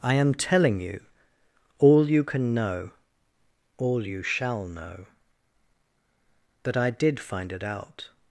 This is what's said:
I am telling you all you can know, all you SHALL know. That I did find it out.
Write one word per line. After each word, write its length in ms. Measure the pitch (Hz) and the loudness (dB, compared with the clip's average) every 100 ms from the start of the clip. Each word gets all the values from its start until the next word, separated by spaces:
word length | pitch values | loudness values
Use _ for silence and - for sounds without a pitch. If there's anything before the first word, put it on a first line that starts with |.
I 120 | 123 | 2
am 180 | 139 143 | 2 2
telling 460 | 135 - 185 156 98 | 0 2 4 4 0
you 220 | 90 95 _ _ _ _ _ _ _ _ | -6 -12 _ _ _ _ _ _ _ _
all 320 | 143 151 151 | 8 8 6
you 140 | 151 | 2
can 300 | 143 135 123 | 0 -2 0
know, 380 | 117 107 90 90 _ _ _ _ _ _ _ _ _ | 0 -2 -4 -8 _ _ _ _ _ _ _ _ _
all 280 | 127 123 | -2 -2
you 180 | 101 95 | -4 -6
SHALL 440 | 90 - 127 113 92 | -6 -4 -4 -4 -6
know. 380 | 85 82 90 90 _ _ _ _ _ _ _ _ _ _ _ _ _ _ _ | -10 -14 -16 -20 _ _ _ _ _ _ _ _ _ _ _ _ _ _ _
That 140 | - 123 | -4 0
I 140 | 123 | -2
did 280 | 117 156 135 | 2 0 0
find 320 | - 95 92 | -8 -10 -8
it 120 | 92 | -8
out. 480 | 104 101 - - - _ _ | -8 -8 -12 -20 -20 _ _